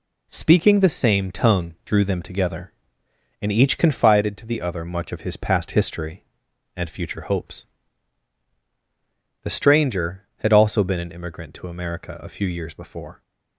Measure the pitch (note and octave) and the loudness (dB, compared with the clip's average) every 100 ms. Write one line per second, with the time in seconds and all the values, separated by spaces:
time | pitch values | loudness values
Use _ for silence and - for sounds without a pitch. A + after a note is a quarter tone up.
0 | _ _ _ - - F3 G#3+ G3+ F#3 - | _ _ _ -4 4 6 6 4 2 2
1 | A#2 G2 F#2+ - A#2+ G2 E2+ E2 - G#2 | 2 2 -2 2 2 2 -2 -12 0 0
2 | G2+ F#2 - F#2 F2+ F2 F#2 _ _ _ | 2 -2 -4 -2 -2 -2 -12 _ _ _
3 | _ _ _ _ G#2 G#2 C3+ - E3 - | _ _ _ _ -2 2 2 4 0 4
4 | A2+ G#2 G#2 G2+ A2+ A2+ D#2+ E2+ E2+ F2 | 4 4 2 -6 -6 -4 -4 -6 -6 -6
5 | E2+ - F#2 - - F#2 - G#2+ - - | -6 -6 -6 -6 0 0 2 0 0 -4
6 | D#2 - _ _ _ _ _ - E2+ - | -8 -10 _ _ _ _ _ -8 -8 -6
7 | E2+ - - G2 - - - _ _ _ | -8 -8 -4 -4 -4 -20 -20 _ _ _
8 | _ _ _ _ _ _ _ _ _ _ | _ _ _ _ _ _ _ _ _ _
9 | _ _ _ _ - - C#3+ D3+ C#3+ G2 | _ _ _ _ -6 2 4 4 2 -2
10 | E2+ F#2+ _ _ - G#2+ G#2+ - F#2+ F2 | -4 -8 _ _ 4 6 6 2 0 -2
11 | F2 E2+ F2 E2+ E2 - F2 F2 F2 E2+ | -4 -8 -10 -10 -14 -12 -10 -6 -6 -6
12 | - - - - G2 E2+ D#2+ - E2+ F2 | -10 -12 -14 -4 -4 -4 -8 -12 -14 -12
13 | D2+ - _ _ _ | -12 -16 _ _ _